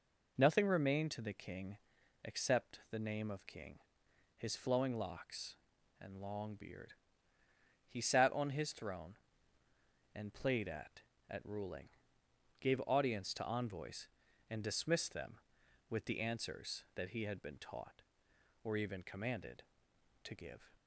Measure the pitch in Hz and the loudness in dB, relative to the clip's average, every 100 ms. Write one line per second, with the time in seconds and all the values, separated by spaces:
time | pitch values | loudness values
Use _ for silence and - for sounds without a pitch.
0 | _ _ _ - 139 208 202 180 139 147 | _ _ _ 6 8 8 6 4 4 4
1 | 156 - 110 101 - 92 95 101 _ _ | 0 -2 -4 -6 -6 -6 -6 -10 _ _
2 | _ _ 113 - - 123 - - - 110 | _ _ -8 -4 4 4 2 -20 -6 -2
3 | 110 107 107 98 - 85 73 - _ _ | -2 -2 -2 -4 -10 -14 -14 -16 _ _
4 | _ _ _ _ 113 - 131 127 131 117 | _ _ _ _ -4 -2 4 4 4 0
5 | 92 85 - - - - _ _ _ _ | -2 -6 -10 -10 -10 -12 _ _ _ _
6 | 101 95 98 104 107 101 90 90 - - | -12 -8 -4 -4 -4 -8 -10 -12 -14 -18
7 | _ _ _ _ _ _ _ _ _ 123 | _ _ _ _ _ _ _ _ _ -4
8 | - 131 131 - 143 139 151 - 107 90 | 4 8 8 6 0 0 -2 -2 -4 -4
9 | 82 107 _ _ _ _ _ _ _ _ | -8 -14 _ _ _ _ _ _ _ _
10 | _ - 104 - 135 123 95 76 - - | _ -8 -8 0 2 2 0 -4 -8 -18
11 | - _ - 104 - 104 95 73 65 - | -20 _ -8 -8 -4 -4 -4 -6 -10 -20
12 | _ _ _ _ _ _ 131 127 - 139 | _ _ _ _ _ _ 2 2 4 4
13 | 135 107 - - - 120 123 90 62 - | 4 0 -4 -4 -2 0 0 -4 -8 -10
14 | - _ _ _ _ 110 104 - - 165 | -14 _ _ _ _ -2 0 -2 2 2
15 | - 78 64 113 _ _ - _ _ 113 | 0 -6 -8 -12 _ _ -20 _ _ -2
16 | - - 113 117 - - - - - - | 0 0 0 -2 -4 -8 -8 -8 -8 -6
17 | 92 113 104 95 76 71 - 60 - - | -4 -2 -4 -4 -6 -10 -8 -8 -8 -14
18 | _ _ _ _ _ _ 113 107 104 95 | _ _ _ _ _ _ 0 2 2 -2
19 | - 98 117 113 65 64 - _ _ _ | -6 -4 -2 -2 -6 -14 -18 _ _ _
20 | _ _ - 107 82 62 - - | _ _ -12 -10 -10 -12 -18 -20